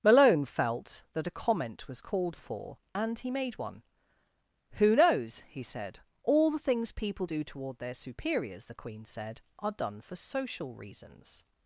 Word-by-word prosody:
Malone 215 - +10
felt 120 -2 -2
that 160 +2 -2
a - - -3
comment 195 - -1
was 130 -2 -1
called 180 -4 -2
for, - - -9 0.2
and 225 +3 -1
he 255 - -5
made 260 -3 -2
one. - - -7 0.9
"Who 210 +1 +7
knows?" 300 - +5
he 130 - -9
said. - - -5 0.2
"All 310 +2 +6
the 310 0 -3
things 235 -4 +2
people 200 -3 -4
do 155 -3 -2
toward 135 -3 -9
their 125 +1 -6
superiors," 125 - -2
the 115 - -13
Queen 110 -2 -12
said, 110 +1 -6 0.2
"are 210 0 -2
done 105 - -5
for 180 - -12
social 180 - -2
reasons. 100 -3 -7
175 Hz, 165 wpm, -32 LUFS, -, 0.9 s, Malone